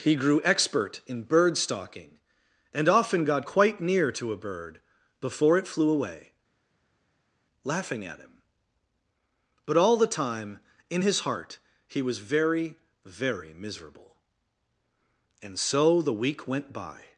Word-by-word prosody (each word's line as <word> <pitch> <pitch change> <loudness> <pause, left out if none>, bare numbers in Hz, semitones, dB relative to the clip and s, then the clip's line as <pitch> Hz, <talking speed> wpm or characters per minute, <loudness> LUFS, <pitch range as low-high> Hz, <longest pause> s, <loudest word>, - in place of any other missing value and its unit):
He 155 - +4
grew 145 +2 +3
expert 195 +3 +2
in 125 -3 -8
bird 165 +7 +4
stalking, - - -5 0.6
and 155 +3 +2
often 225 -4 +4
got 145 -2 0
quite 205 0 +3
near 175 -2 +1
to 120 -2 -6
a 105 - -5
bird 85 -5 -11 0.4
before 150 +7 +3
it 190 - -5
flew 155 -2 +1
away, 130 - -4 1.3
laughing - - -4
at - - -12
him. - - -25 1.3
But 150 +2 0
all 210 +7 +6
the 225 -1 +4
time, 110 - -5 0.3
in 175 +1 -1
his 195 0 +2
heart, - - -6 0.3
he 140 - -4
was 125 -4 -3
very, 160 +7 -1 0.3
very 95 -4 -5
miserable. 105 +2 -14 1.3
And 95 -3 -15
so 155 - +4
the 150 - -1
week 130 +6 -4
went 135 +1 -5
by. 115 -4 -12
150 Hz, 135 wpm, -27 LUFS, 115-170 Hz, 1.3 s, all